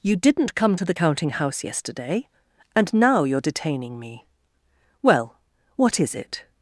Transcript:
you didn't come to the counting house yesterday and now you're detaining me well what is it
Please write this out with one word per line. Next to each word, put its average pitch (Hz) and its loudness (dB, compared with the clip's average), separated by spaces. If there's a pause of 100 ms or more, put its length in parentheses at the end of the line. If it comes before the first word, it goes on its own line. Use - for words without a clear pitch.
you 208 2
didn't 277 2
come 208 2
to 180 -4
the 175 -2
counting 160 0
house 139 -4
yesterday - -6 (480)
and - 2
now 226 4
you're 135 0
detaining 127 -4
me 117 -16 (760)
well 131 2 (380)
what 240 2
is - 0
it - -12 (160)